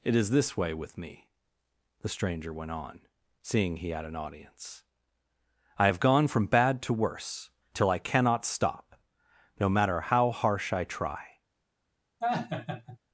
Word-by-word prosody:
"It 120 Hz, -, +1 dB
is 110 Hz, -4 st, +3 dB
this 140 Hz, +3 st, +2 dB
way 85 Hz, -4 st, -1 dB
with 80 Hz, -, -10 dB
me," -, -, -13 dB, 0.7 s
the -, -, -5 dB
stranger 80 Hz, -3 st, -4 dB
went 80 Hz, 0 st, -9 dB
on, 80 Hz, -5 st, -9 dB, 0.4 s
seeing 95 Hz, -7 st, 0 dB
he 85 Hz, +1 st, -7 dB
had 80 Hz, -1 st, -6 dB
an 80 Hz, +1 st, -10 dB
audience: 75 Hz, -1 st, -12 dB, 0.9 s
"I 100 Hz, -, +6 dB
have 95 Hz, -3 st, +4 dB
gone 135 Hz, +6 st, +6 dB
from 115 Hz, -7 st, +1 dB
bad 125 Hz, +2 st, +4 dB
to 125 Hz, -, 0 dB
worse 110 Hz, -1 st, -4 dB, 0.2 s
till -, -, +2 dB
I -, -, +2 dB
cannot 120 Hz, -3 st, +2 dB
stop, -, -, -3 dB, 0.6 s
no 100 Hz, -, +2 dB
matter 95 Hz, -4 st, +2 dB
how 120 Hz, +6 st, +3 dB
harsh 105 Hz, -4 st, -1 dB
I -, -, -1 dB
try. -, -, -7 dB
100 Hz, 145 wpm, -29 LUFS, 80-120 Hz, 0.9 s, I